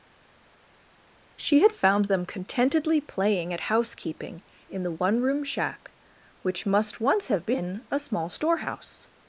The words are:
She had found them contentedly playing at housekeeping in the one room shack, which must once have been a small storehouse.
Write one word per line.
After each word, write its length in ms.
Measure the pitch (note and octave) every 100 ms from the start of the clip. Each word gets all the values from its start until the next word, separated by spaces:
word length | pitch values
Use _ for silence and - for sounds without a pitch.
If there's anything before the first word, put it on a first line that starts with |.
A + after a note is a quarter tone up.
| _ _ _ _ _ _ _ _ _ _ - - _ -
She 200 | - C#4+
had 120 | G#4
found 320 | - G3 G3+ G3+
them 200 | F#3+ F3+
contentedly 760 | F#3+ F#3 - C4 D#4+ D4+ D#4
playing 540 | - - G3+ G3 E3+
at 180 | F3 -
housekeeping 720 | A3 A#3 - D#3+ - - E3 - - -
in 160 | G3
the 80 | F3+
one 300 | E3 F3+ A3+
room 240 | B3+ C#4+ C#4
shack, 460 | - D3 - - _ _ _ - _
which 240 | F#3 - G3+
must 340 | G3+ A3 -
once 300 | A#3 G#4 G4
have 160 | F#3+ F#3+
been 400 | G3+ F3+ G3 -
a 80 | C#4+
small 300 | - F3+ E3+
storehouse. 800 | - D#4 E4 A3 A2+ - - - _